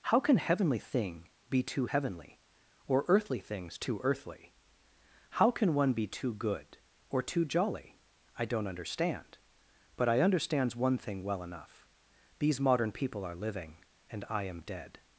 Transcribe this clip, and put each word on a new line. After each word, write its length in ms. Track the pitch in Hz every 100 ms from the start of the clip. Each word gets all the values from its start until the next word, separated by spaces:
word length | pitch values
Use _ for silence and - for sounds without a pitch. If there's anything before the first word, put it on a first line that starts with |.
How 160 | - 240
can 180 | 254 233
heavenly 420 | - 180 180 117
thing 500 | - 131 101 82 85 _ _
be 140 | 131
too 220 | 127 -
heavenly, 560 | 127 147 139 87 - - _ _ _ _ -
or 180 | 135 -
earthly 320 | 202 - 117
things 380 | - 101 87 -
too 220 | - 107
earthly? 520 | 131 131 - 76 - _ _ _ _ _ _ - _
How 180 | - 226
can 240 | - 190
one 180 | 143 139
be 160 | 113 107
too 260 | - 127
good, 440 | 107 110 87 - - _ _ _
or 120 | 135
too 220 | - 170
jolly? 560 | 160 170 208 87 - - _ _ _ -
I 100 | 117
don't 200 | 117 101
understand. 720 | 90 85 - 175 98 - - _ _ _ _ _ -
But 120 | 120
I 120 | 117
understands 560 | 185 185 - 143 127 120
one 220 | 127 127
thing 240 | - 98
well 180 | 98 95
enough. 460 | 87 85 - - _ _ _ _ _ _
These 220 | 147 131
modern 320 | 135 123 110
people 320 | - 131 107
are 120 | 92 85
living 480 | 107 101 80 78 _ _ _
and 140 | 107 98
I 140 | 110
am 180 | 98 87
dead." 380 | 80 90 - - _